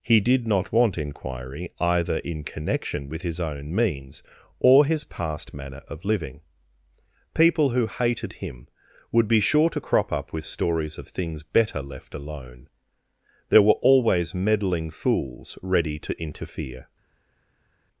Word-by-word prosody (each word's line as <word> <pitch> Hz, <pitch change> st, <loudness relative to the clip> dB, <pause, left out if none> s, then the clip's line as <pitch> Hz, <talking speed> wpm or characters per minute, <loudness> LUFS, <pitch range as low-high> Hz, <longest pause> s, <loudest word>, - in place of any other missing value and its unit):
He 115 Hz, -2 st, +5 dB
did 125 Hz, +2 st, +2 dB
not 100 Hz, -4 st, +1 dB
want 115 Hz, -5 st, +3 dB
inquiry 70 Hz, +1 st, -6 dB
either 85 Hz, -2 st, +1 dB
in 80 Hz, -3 st, -5 dB
connection 75 Hz, -2 st, -3 dB
with 80 Hz, +4 st, -6 dB
his 85 Hz, -1 st, -3 dB
own 75 Hz, -2 st, -4 dB
means 75 Hz, -, -1 dB, 0.4 s
or 135 Hz, +3 st, +8 dB
his 155 Hz, 0 st, 0 dB
past 80 Hz, -, -5 dB
manner 70 Hz, -1 st, -8 dB
of 80 Hz, +3 st, -10 dB
living. 80 Hz, -10 st, -2 dB, 0.9 s
People 160 Hz, -3 st, +4 dB
who 120 Hz, -2 st, +1 dB
hated 120 Hz, 0 st, -2 dB
him -, -, -9 dB, 0.4 s
would 115 Hz, -1 st, +4 dB
be 110 Hz, 0 st, +5 dB
sure 150 Hz, +10 st, +4 dB
to -, -, -4 dB
crop -, -, +1 dB
up -, -, -3 dB
with 80 Hz, -1 st, -4 dB
stories 80 Hz, -2 st, -2 dB
of -, -, -9 dB
things 80 Hz, -4 st, -5 dB
better 95 Hz, -3 st, +1 dB
left 70 Hz, -1 st, -12 dB
alone. 65 Hz, -4 st, -9 dB, 0.8 s
There 110 Hz, -, +9 dB
were 105 Hz, +1 st, +4 dB
always 115 Hz, -11 st, +4 dB
meddling 95 Hz, -4 st, 0 dB
fools 65 Hz, -4 st, -2 dB
ready 85 Hz, -5 st, 0 dB
to -, -, -5 dB
interfere. 65 Hz, -5 st, -8 dB
85 Hz, 145 wpm, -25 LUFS, 75-110 Hz, 0.9 s, There